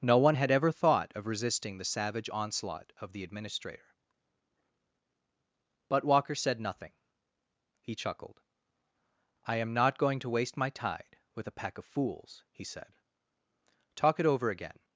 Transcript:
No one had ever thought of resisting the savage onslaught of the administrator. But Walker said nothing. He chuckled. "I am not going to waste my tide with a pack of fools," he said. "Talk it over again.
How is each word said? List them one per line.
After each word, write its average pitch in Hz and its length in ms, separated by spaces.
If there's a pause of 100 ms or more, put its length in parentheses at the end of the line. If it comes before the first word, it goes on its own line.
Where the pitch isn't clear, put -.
No 123 140
one 147 180
had 135 180
ever 139 200
thought 135 460
of 104 100
resisting 110 500
the 92 80
savage 107 480
onslaught 104 680
of 92 120
the 95 120
administrator. 104 720 (1900)
But 135 160
Walker 143 320
said 123 240
nothing. 95 320 (880)
He 110 160
chuckled. - 440 (1040)
"I 117 120
am 113 160
not 123 260
going 135 220
to 127 80
waste 117 280
my 135 140
tide - 460 (180)
with 110 120
a 107 40
pack - 280
of - 60
fools," - 680
he - 120
said. - 340 (1000)
"Talk 156 240
it 160 80
over 123 240
again. 87 280 (160)